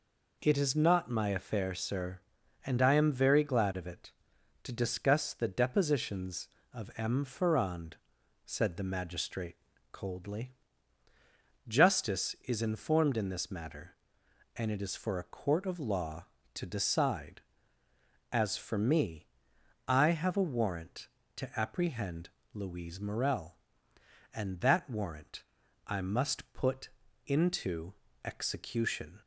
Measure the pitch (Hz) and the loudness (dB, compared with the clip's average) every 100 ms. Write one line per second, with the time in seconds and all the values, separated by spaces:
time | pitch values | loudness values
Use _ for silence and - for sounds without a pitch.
0 | _ _ _ _ 151 139 139 143 160 180 | _ _ _ _ 2 2 2 4 4 4
1 | - 117 104 95 - 104 95 90 - 95 | 2 0 0 0 0 0 0 -4 -4 -2
2 | 90 92 _ _ _ _ - 123 131 147 | -4 -6 _ _ _ _ -4 2 4 6
3 | 151 127 135 147 147 123 101 92 87 87 | 4 4 6 6 4 2 2 0 -6 -10
4 | - _ _ _ _ _ - 117 117 - | -16 _ _ _ _ _ -10 -2 -2 2
5 | - 151 - - 110 - 123 208 156 139 | 4 4 2 -4 -2 2 2 2 2 2
6 | - 98 92 90 - _ _ 120 107 - | 0 -4 -4 -8 -12 _ _ -10 -10 -4
7 | 110 127 139 - 180 147 95 87 82 - | 0 0 -2 0 2 4 2 -2 -8 -14
8 | _ _ _ _ - - 110 85 95 95 | _ _ _ _ -12 0 0 0 -2 -2
9 | 87 85 - - 87 - _ _ _ - | -4 -6 -4 -4 -6 -10 _ _ _ -8
10 | 98 90 90 104 127 _ _ _ _ _ | -6 -6 -6 -8 -8 _ _ _ _ _
11 | _ _ _ _ _ _ 113 110 185 - | _ _ _ _ _ _ 0 6 6 6
12 | - 95 - - - 110 110 110 - 160 | -2 -4 -4 -8 -4 -2 0 -2 0 2
13 | 151 117 98 92 - 90 80 73 76 _ | 4 2 -2 -4 -6 -8 -8 -12 -16 _
14 | _ _ _ _ _ - 113 104 98 - | _ _ _ _ _ -4 -2 -2 -4 -4
15 | - 92 - - - 165 190 180 120 95 | -2 -2 -4 -4 0 2 0 -4 0 0
16 | 82 78 - _ _ - 90 101 - - | 0 -6 -12 _ _ -10 -6 -4 0 2
17 | 143 92 76 - _ _ _ _ _ _ | 2 0 -6 -18 _ _ _ _ _ _
18 | _ _ _ 120 107 - - 104 110 160 | _ _ _ 2 2 -2 -2 2 4 4
19 | 101 78 _ _ _ _ _ _ - 127 | 2 -4 _ _ _ _ _ _ 0 4
20 | 156 160 180 185 180 120 107 87 82 - | 4 2 0 0 0 2 0 0 -8 -14
21 | - _ _ - 131 - 110 - 175 120 | -18 _ _ -10 -6 -4 -4 0 -2 0
22 | 95 82 82 _ _ 107 98 87 85 90 | -4 -6 -12 _ _ -6 -6 -4 -8 -6
23 | 101 107 135 117 82 _ _ _ _ _ | -4 0 0 -2 -6 _ _ _ _ _
24 | _ - _ - 101 90 120 175 - 110 | _ -20 _ -6 -4 0 2 2 0 -4
25 | 95 78 - - _ _ _ _ - 101 | -4 -6 -14 -18 _ _ _ _ -6 -4
26 | 92 110 143 - - - 131 131 - _ | 0 -2 -2 -6 -10 -2 0 0 -12 _
27 | _ _ - 143 175 175 98 82 85 - | _ _ -2 2 2 0 -4 -4 -6 -14
28 | _ _ - - - 87 - 117 113 - | _ _ -10 -6 -6 -6 -4 -2 0 -2
29 | 82 98 | -10 -14